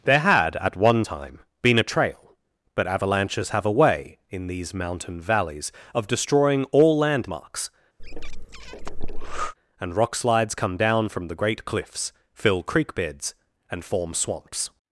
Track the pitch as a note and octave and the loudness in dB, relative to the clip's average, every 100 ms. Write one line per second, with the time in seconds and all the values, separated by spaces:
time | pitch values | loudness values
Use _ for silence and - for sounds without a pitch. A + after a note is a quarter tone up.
0 | - C#3+ F3 D#3 E2 - F#2+ F#2 A2 A#2 | 4 4 6 4 2 -2 -4 4 4 4
1 | G#2+ D#2 C#2 - _ _ B2 A#2 G#2+ D#3+ | 0 -6 -12 -16 _ _ 4 4 2 0
2 | A2+ - _ _ _ _ _ - F2+ F#2 | -2 -4 _ _ _ _ _ -4 -2 0
3 | G2 G2 G2 - F#2+ G#2+ G#2 A2 D3+ D#2 | 0 0 0 -2 -2 -2 0 4 4 4
4 | C#2 - _ F#2+ F2+ F2+ E2+ F#2+ F2 F2 | -6 -20 _ -10 -6 -6 -6 -6 -6 -6
5 | - E2+ E2 A2 E2+ D2+ - - - A#2+ | -8 -10 0 0 0 -6 -12 -14 -6 -6
6 | G#2+ A#2+ - C#3+ C#3+ C#3 C3+ C3+ D#3+ D3+ | -2 -4 2 2 4 2 2 6 6 6
7 | D3+ C#3 G#2+ D#2+ - - - _ _ _ | 2 0 -2 -8 -10 -10 -10 _ _ _
8 | - - - - - - - - - - | -10 -6 -4 -4 -8 -12 -16 -8 -6 0
9 | - - - - - - _ _ F2+ F2 | 2 2 -2 -4 -4 -6 _ _ -4 0
10 | A#2 - B2 A2+ A2 - G#2+ F2+ A2 A2+ | 0 0 2 2 0 -2 -4 0 2 2
11 | G#2+ - E2+ E2+ G#2 A2 - G#2 - - | 0 -4 -8 -2 -2 -2 -4 -4 -4 -10
12 | - _ _ - A2 F#2 - E3 D3+ - | -10 _ _ -2 0 2 0 0 0 -4
13 | E2 D2 - - _ _ _ F2+ - G2 | -6 -6 -12 -12 _ _ _ -12 -4 -4
14 | E2+ E2+ - E2 _ - - _ _ | -2 -4 -4 -6 _ -8 -8 _ _